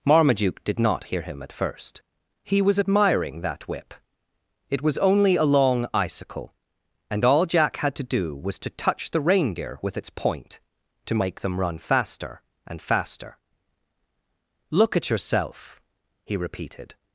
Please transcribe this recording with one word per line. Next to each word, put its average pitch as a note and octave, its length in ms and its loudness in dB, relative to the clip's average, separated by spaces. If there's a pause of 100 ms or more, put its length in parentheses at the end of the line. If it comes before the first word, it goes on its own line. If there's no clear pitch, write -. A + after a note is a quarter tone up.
Marmaduke C3+ 600 4
did G#2 160 -2
not A2 260 0
hear F2+ 160 -4
him C#2+ 220 -10
at C2+ 100 -14
first. - 480 -8 (420)
He G3 180 0
was G3 180 2
admiring D#3 640 0
that D#2+ 260 -6
whip. - 280 -8 (760)
It C3 120 -4
was D3 160 0
only G3 380 4
a D3+ 80 2
long C3+ 500 4
icicle, - 600 -4 (560)
and G#2+ 140 0
all D3 220 4
Jack D#3+ 320 0
had C#3+ 180 -2
to C3+ 80 -6
do F2 320 -2
was E2+ 240 -6
to - 100 -4
touch - 400 -4
the D#3 120 0
reindeer F#2 600 0
with G2 160 -4
its - 120 -8
point - 500 -4 (460)
to A2+ 100 -2
make F#2+ 240 0
them F#2 200 -2
run F2 180 -2
faster F2 640 -4 (260)
and E2 140 -10
faster. - 560 -4 (1300)
"Look G#3 260 2
at - 140 0
yourself," - 720 -2 (420)
he G#2 120 -4
repeated. E2+ 600 -8 (180)